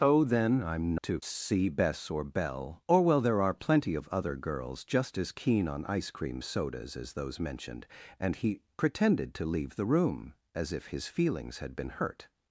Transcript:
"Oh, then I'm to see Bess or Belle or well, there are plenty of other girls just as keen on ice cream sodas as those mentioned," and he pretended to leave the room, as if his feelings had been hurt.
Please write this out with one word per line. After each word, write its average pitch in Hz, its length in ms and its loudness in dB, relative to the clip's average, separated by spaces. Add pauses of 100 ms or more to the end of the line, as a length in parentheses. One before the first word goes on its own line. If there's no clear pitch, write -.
"Oh, 147 200 6
then 117 400 4
I'm 82 400 0
to 85 200 -2
see - 460 0
Bess 78 400 0
or 76 160 -2
Belle 69 640 -4
or 180 140 6
well, 156 180 6
there 110 220 4
are 95 100 4
plenty 143 420 2
of 73 140 -4
other 87 260 -2
girls 67 500 -6
just 127 340 0
as - 180 -4
keen 104 320 2
on 73 160 -6
ice 92 260 -2
cream 64 300 -6
sodas 64 560 -6
as 64 160 -10
those 69 260 -6
mentioned," 64 480 -6 (320)
and 92 180 0
he 107 260 -2 (160)
pretended 160 560 2
to 82 100 -4
leave 80 320 -2
the 104 80 -2
room, 120 480 0 (220)
as 80 180 -2
if 73 140 -6
his 69 220 -6
feelings 80 500 -2
had 65 180 -8
been 67 140 -6
hurt. - 360 -8 (240)